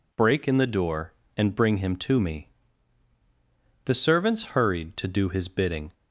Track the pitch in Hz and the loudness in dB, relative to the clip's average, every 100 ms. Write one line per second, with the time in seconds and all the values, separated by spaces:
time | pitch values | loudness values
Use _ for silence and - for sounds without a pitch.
0 | _ - 110 147 - 131 131 104 87 78 | _ 0 2 2 0 0 2 0 0 -2
1 | 80 _ _ - 104 95 113 104 95 92 | -6 _ _ -2 0 2 2 2 -2 -4
2 | - 135 90 78 - _ _ _ _ _ | 0 0 0 -6 -12 _ _ _ _ _
3 | _ _ _ _ _ _ _ _ - 123 | _ _ _ _ _ _ _ _ -4 0
4 | - 165 208 220 - 135 110 87 80 - | 2 2 2 -2 -2 0 2 0 -6 -6
5 | 95 98 95 92 87 - 92 80 78 _ | -2 0 0 -2 -4 -2 -2 -2 -8 _
6 | _ | _